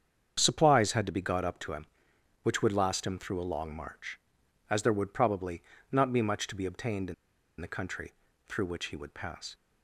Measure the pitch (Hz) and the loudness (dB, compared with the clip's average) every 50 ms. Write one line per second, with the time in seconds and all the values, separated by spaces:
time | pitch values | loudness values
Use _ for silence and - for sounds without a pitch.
0 | _ _ _ _ _ _ _ - - - - - 160 151 143 123 107 95 - 117 | _ _ _ _ _ _ _ 2 2 2 4 6 8 8 8 8 6 4 2 0
1 | 101 92 82 95 90 - 92 90 87 87 - _ - - 78 76 76 _ _ _ | 0 0 -2 -2 -2 0 -2 0 0 -2 -4 _ -8 -8 -8 -8 -10 _ _ _
2 | _ _ _ _ _ _ _ _ _ 117 - - - 110 98 101 95 92 92 - | _ _ _ _ _ _ _ _ _ -2 0 2 2 2 4 4 2 2 0 -2
3 | - 98 95 92 - - 101 90 90 90 85 73 80 80 78 78 71 - - _ | -4 -4 -6 -6 -6 -4 -4 -2 -2 -2 -2 -2 -4 -4 -6 -8 -10 -12 -14 _
4 | - - - _ _ _ _ _ _ _ _ _ _ _ 107 107 - 123 107 101 | -14 -14 -14 _ _ _ _ _ _ _ _ _ _ _ -2 2 2 2 2 2
5 | 101 - - - 127 110 104 92 92 90 87 82 _ - - - _ _ - 135 | -2 -2 2 2 4 4 4 0 -2 -6 -8 -8 _ -20 -20 -20 _ _ 2 2
6 | 139 127 123 123 110 104 104 - - - - 98 95 92 90 - - 120 104 98 | 2 4 4 2 2 2 0 -2 -4 -8 -6 -4 -4 -4 -6 -4 -4 -4 -2 -2
7 | 95 90 85 _ _ _ _ _ _ _ _ - 82 - - - 95 90 - - | -4 -6 -8 _ _ _ _ _ _ _ _ -12 -10 -8 -6 -8 -6 -6 -8 -10
8 | 73 - _ _ _ _ _ _ _ - - - 101 87 87 85 - - - 76 | -10 -12 _ _ _ _ _ _ _ -6 -2 -2 -2 -2 -2 -6 -6 -8 -8 -10
9 | 73 71 _ - - 87 76 - - - - _ _ _ _ _ | -10 -12 _ -10 -10 -10 -8 -10 -14 -14 -14 _ _ _ _ _